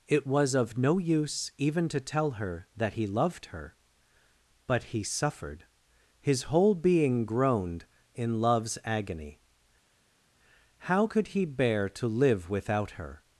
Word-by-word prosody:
It 150 -2 +2
was 140 0 +2
of 125 -2 0
no 140 +7 +3
use 155 -5 0
even 155 +4 0
to 145 -1 -2
tell 150 +3 -1
her 95 -6 -8
that 110 -2 -2
he 110 -2 -3
loved 155 - -1
her; 75 -3 -14 0.9
but 120 -1 -1
he 110 - -2
suffered; 100 - -4 0.6
his 135 -3 +1
whole 185 +9 +5
being 155 -9 +3
groaned 110 -8 0 0.3
in 115 -2 -3
love's 115 -1 +2
agony. 95 -9 -5 1.4
How 190 +5 +2
could 220 -3 +1
he 195 -1 -1
bear 120 - 0
to 120 - -4
live 115 -6 +2
without 105 0 -2
her - - -14
125 Hz, 140 wpm, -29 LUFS, 105-150 Hz, 1.4 s, whole